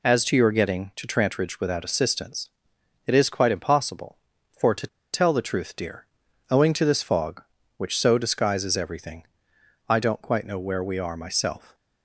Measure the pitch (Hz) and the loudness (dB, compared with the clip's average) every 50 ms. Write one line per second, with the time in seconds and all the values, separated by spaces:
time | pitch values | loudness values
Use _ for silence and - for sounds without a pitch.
0 | - 123 123 120 - - 139 127 120 110 107 110 104 95 92 90 98 98 _ - | 4 4 4 4 2 2 4 4 4 4 4 4 2 2 0 -4 -6 -8 _ -12
1 | - - - 123 107 95 - - 95 87 - - 98 90 87 85 85 - - - | -10 -2 0 0 0 0 0 -4 -6 -6 -4 -6 -4 -4 -2 -4 -4 -6 -2 0
2 | 135 117 - - - - - - - _ _ _ _ _ _ _ _ _ _ _ | 0 0 0 -4 -6 -10 -10 -14 -14 _ _ _ _ _ _ _ _ _ _ _
3 | _ - 120 135 135 - - - 135 120 104 90 - - 143 143 - - 90 85 | _ 2 4 4 4 2 2 2 2 2 2 0 2 2 2 2 2 -4 -12 -12
4 | - - - _ _ _ _ _ _ _ _ _ - 120 104 - - - _ _ | -16 -16 -18 _ _ _ _ _ _ _ _ _ 2 2 2 0 -6 -12 _ _
5 | _ _ - - 180 170 156 127 - - - 95 82 - - - 87 82 - - | _ _ -2 0 2 2 2 0 -2 -2 -4 -4 -4 -6 -10 -10 -10 -10 -12 -16
6 | _ _ _ _ _ _ _ _ _ _ 131 135 147 160 156 - 160 147 143 - | _ _ _ _ _ _ _ _ _ _ 4 4 6 4 4 2 2 2 2 0
7 | - - 107 85 78 82 80 - _ _ _ _ _ _ _ _ 98 92 - - | 0 0 0 0 0 -4 -8 -14 _ _ _ _ _ _ _ _ -8 -6 -4 2
8 | - 123 113 120 120 110 - - 117 104 101 95 98 95 90 98 87 - 85 80 | 4 4 4 4 2 -4 -2 0 0 0 0 -2 -2 -2 -2 -4 -4 -6 -8 -12
9 | - 82 78 82 - _ _ _ _ _ _ _ _ _ _ _ _ - 110 113 | -12 -14 -14 -14 -18 _ _ _ _ _ _ _ _ _ _ _ _ 0 0 2
10 | 113 113 110 - - - 123 107 - 101 101 92 92 98 95 92 92 98 95 92 | 2 0 -2 -2 -2 -2 -2 -2 -2 -6 -8 -6 -4 -4 -4 -4 -2 -4 -4 -4
11 | 92 85 82 82 80 90 - - - 90 - - - - _ _ _ _ _ _ | -4 -6 -6 -8 -10 -6 -4 -2 -2 -4 -6 -6 -16 -20 _ _ _ _ _ _